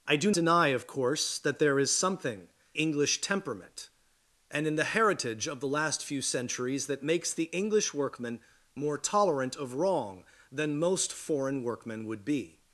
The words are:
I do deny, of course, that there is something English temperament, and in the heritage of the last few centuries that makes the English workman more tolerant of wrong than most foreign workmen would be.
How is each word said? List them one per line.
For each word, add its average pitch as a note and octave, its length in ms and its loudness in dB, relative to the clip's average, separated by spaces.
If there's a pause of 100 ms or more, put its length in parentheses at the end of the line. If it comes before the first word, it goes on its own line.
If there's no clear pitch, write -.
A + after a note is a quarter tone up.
I D3+ 80 6
do E3 180 2
deny, E3+ 360 6
of B2+ 180 0
course, C#3 520 0
that C#3 200 0
there C#3+ 200 4
is C#3 160 2
something C#3 540 -2 (240)
English D3 480 0
temperament, C#3+ 720 -6 (600)
and D3+ 160 -2
in D#3 100 0
the D#3 80 2
heritage C#3+ 640 2
of C#3+ 120 -8
the C#3 80 -2
last D3 360 0
few C#3 180 -4
centuries B2+ 640 -2
that C#3 160 -4
makes E3 320 0
the E3 160 -2
English G#3 420 0
workman B2 480 -4 (360)
more C#3+ 220 -2
tolerant D3 580 2
of B2+ 180 -8
wrong C3 500 -2 (260)
than D3 280 -2
most F3 340 0
foreign C#3 500 -2
workmen A2 440 -6
would G#2+ 180 -8
be. C3 360 -4 (140)